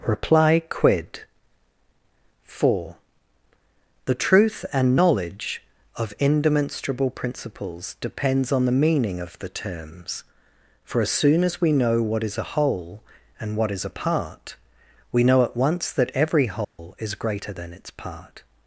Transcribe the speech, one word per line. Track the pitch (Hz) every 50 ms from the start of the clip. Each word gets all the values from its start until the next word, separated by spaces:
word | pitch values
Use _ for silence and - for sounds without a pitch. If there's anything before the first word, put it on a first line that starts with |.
| -
Reply | 120 107 - - - 160 156 160 156 160 165 160
Quid. | _ - - - 135 101 85 80 - - - - _ _ _ _ _ _ _ _ _ _ _ _ _ _ _ _ _ _ _ _ _ _ _ _
Four: | - - - 151 135 107 92 85 82 87 _ _ _ _ _ _ _ _ _ _ _ _ _ _ _ _ _ _ _ _ _ _
The | - 127
truth | - - - 190 196 220 220 - - - - -
and | 135 131 127 127
knowledge | 143 185 180 135 101 87 85 98 104 - - - - _ _ _ _ _ _ _
of | - 117 107 - -
indemonstrable | 143 139 151 151 147 151 151 147 143 143 - - - - 127 120 135 127 -
principles | - - 120 120 - - 117 - - 107 92 85 87 92 - - _
depends | - 117 - - - 135 135 135 131 - 139
on | 131 127
the | 127
meaning | 123 131 151 160 165 147 117 101 90 87
of | 87 85 - _
the | - 90
terms: | _ - - 104 87 82 80 76 80 90 85 - - - - _ _ _ _ _ _ _ _ _ _ _ _
for | - - 120
as | 107 -
soon | - - - 143 151 170 180
as | 180 - -
we | 170 160 151
know | 139 123 117 117 117
what | 113 107 110 110 110
is | 107 -
a | - - - -
whole, | 151 147 143 110 90 82 85 98 107 _ - - - _ _ _ _
and | 113 107 107
what | 107 113 101 101
is | 95 -
a |
part, | 98 - - - 165 170 135 87 78 - - _ - - _ _ _ _ _ _ _ _ _ _ _
we | - 120 120
know | 127 131 131 123
at | - -
once | 117 127 147 175 175 - -
that | - - 123 - -
every | 131 156 - - 151 131
whole | 110 87 113 107 _ _ - 85 87 - -
is | 113 104 104
greater | - - 113 104 98 - -
than | 95 90 87 85 85
its | - _ -
part. | _ - - 92 82 85 92 - _ - _ _ _ _ _